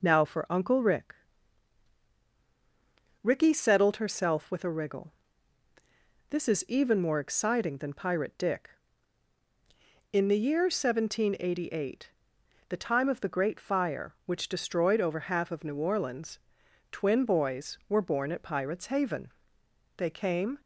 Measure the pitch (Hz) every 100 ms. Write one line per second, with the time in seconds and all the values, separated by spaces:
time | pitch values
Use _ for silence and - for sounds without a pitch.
0 | 180 156 151 165 - 175 185 254 226 156
1 | - - _ _ _ _ _ _ _ _
2 | _ _ _ _ _ _ _ _ _ _
3 | _ _ 208 269 320 294 - 196 202 -
4 | 214 - 175 156 - 175 175 160 151 -
5 | 160 _ _ _ _ _ _ _ _ _
6 | _ _ _ 294 - 202 - 262 254 208
7 | 170 151 139 - 214 240 175 139 143 143
8 | 185 175 139 - 175 127 - _ _ _
9 | _ _ _ _ _ _ _ _ _ _
10 | _ 202 196 208 240 320 359 - 254 226
11 | 220 - 208 196 180 175 175 160 139 -
12 | - _ _ _ _ _ _ 175 - 233
13 | 269 254 190 - 202 - - 190 180 139
14 | - _ - 175 - 185 - 175 175 220
15 | 175 156 147 180 170 165 156 143 165 214
16 | 131 127 170 - _ _ _ _ _ -
17 | 196 226 240 175 135 131 - - _ 208
18 | 180 139 139 170 - 147 135 175 - 277
19 | 269 143 131 _ _ _ _ _ _ -
20 | 170 - 190 175 208 285